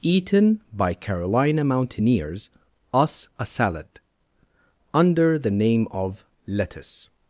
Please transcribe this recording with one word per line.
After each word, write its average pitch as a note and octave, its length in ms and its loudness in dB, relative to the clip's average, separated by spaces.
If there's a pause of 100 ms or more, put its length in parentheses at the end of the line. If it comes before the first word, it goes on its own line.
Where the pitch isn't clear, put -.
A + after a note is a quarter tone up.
Eaten G3 580 2 (120)
by F#2+ 220 0
Carolina A#2 680 0
mountaineers A#2 880 0 (440)
us D3 340 0 (120)
a A#2 60 -4
salad, E2+ 400 -2 (1040)
under E3 460 4
the B2 120 -2
name A2 400 2
of F#2+ 360 -6 (200)
"lettuce." - 600 -6 (220)